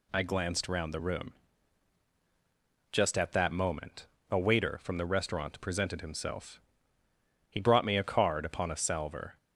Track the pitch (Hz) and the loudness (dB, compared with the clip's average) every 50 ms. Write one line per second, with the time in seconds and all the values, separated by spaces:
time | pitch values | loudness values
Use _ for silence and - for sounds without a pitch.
0 | _ _ - 95 92 90 98 95 87 87 87 - - - 90 87 82 78 78 82 | _ _ -4 -4 -2 0 0 0 0 0 -2 -4 -4 -2 -2 -2 -2 -4 -4 -4
1 | 82 90 87 - - - - _ _ _ _ _ _ _ _ _ _ _ _ _ | -2 -2 -4 -4 -6 -10 -14 _ _ _ _ _ _ _ _ _ _ _ _ _
2 | _ _ _ _ _ _ _ _ _ _ _ _ _ _ _ _ _ _ - - | _ _ _ _ _ _ _ _ _ _ _ _ _ _ _ _ _ _ 2 2
3 | 104 - - 95 87 - - 98 90 85 78 90 92 92 78 - - - _ - | 2 4 2 0 -2 0 2 2 2 2 2 0 0 0 -2 -4 -8 -14 _ -18
4 | - - _ _ _ _ 104 95 90 104 113 113 95 73 - - - - 90 87 | -20 -20 _ _ _ _ -2 2 4 4 4 4 4 0 -4 -6 -6 -4 -4 -2
5 | 87 87 95 98 - - 90 80 73 73 - - - 98 87 101 101 92 - 78 | 0 0 0 0 0 -2 -4 -4 -4 -6 -8 -8 -6 -4 -2 0 -2 -2 -4 -8
6 | 80 78 78 - - 76 65 - - - - - _ _ _ _ _ _ _ _ | -8 -10 -10 -6 -6 -6 -8 -8 -12 -16 -20 -20 _ _ _ _ _ _ _ _
7 | _ _ _ _ _ _ _ _ _ _ - - 98 120 117 120 - 107 101 101 | _ _ _ _ _ _ _ _ _ _ -6 2 6 8 6 8 6 4 2 2
8 | 98 - - 120 104 87 78 78 78 80 - - 90 85 78 - - - 87 80 | 0 2 4 4 4 4 2 0 -4 -4 -4 -2 -2 -2 -2 -4 -2 -2 -2 -2
9 | 78 76 73 69 - - - _ _ _ _ | -4 -6 -6 -8 -10 -12 -14 _ _ _ _